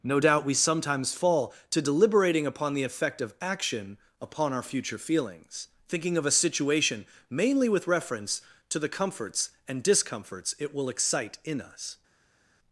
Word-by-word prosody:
No 140 +3 +2
doubt 150 0 +5
we 140 0 0
sometimes 145 -4 +2
fall 175 +1 +1 0.2
to 160 - +2
deliberating 170 +1 +4
upon 140 +2 -3
the 140 -1 -1
effect 125 0 -3
of 105 -3 -6
action 120 - -3 0.2
upon 150 -3 -3
our 125 -1 -3
future 125 -3 -5
feelings, 120 - -4 0.2
thinking 175 -1 -2
of 155 - 0
a 145 - +1
situation 150 - +3 0.2
mainly 250 - +2
with 190 -4 +1
reference 125 - -1 0.3
to - - -1
the 155 -2 -2
comforts 195 +2 -3 0.2
and 130 -1 -6
discomforts 100 - +1
it 145 0 -6
will 140 -2 -3
excite - - 0
in - - -5
us. - - -11
145 Hz, 155 wpm, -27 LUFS, 130-170 Hz, 0.3 s, doubt